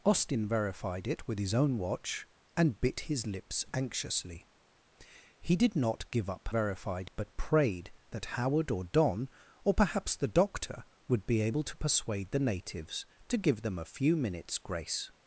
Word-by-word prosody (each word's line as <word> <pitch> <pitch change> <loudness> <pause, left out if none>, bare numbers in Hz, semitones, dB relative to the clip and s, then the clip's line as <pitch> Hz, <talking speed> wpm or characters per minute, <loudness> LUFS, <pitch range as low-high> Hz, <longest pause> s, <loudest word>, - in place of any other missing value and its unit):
Austin 140 - +3
verified 95 -4 -2
it - - -3
with 115 - -3
his 100 -1 -1
own 130 +1 +4
watch, 90 -4 -3 0.3
and 155 - +4
bit 125 - +1
his 145 -8 -2
lips 95 -3 -2
anxiously. 105 -9 -2 0.9
He 175 - +3
did 235 +1 +4
not 115 -7 0
give 115 -5 -1
up 95 -2 -7
verified, 95 -4 -2
but 105 0 -8
prayed 125 - +2 0.2
that - - -6
Howard 145 +6 +2
or 90 - -1
Don, 135 - +3 0.3
or - - +5
perhaps - - +2
the - - 0
doctor - - +1 0.2
would 120 -7 +1
be 115 -3 +3
able 110 +8 +1
to - - -7
persuade 105 - +1
the 140 - +2
natives 95 - -3 0.2
to 245 - +2
give 150 - +2
them 100 -6 -3
a 80 - -6
few 150 - +2
minutes 100 - -2
grace. - - -4
115 Hz, 165 wpm, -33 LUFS, 95-140 Hz, 0.9 s, or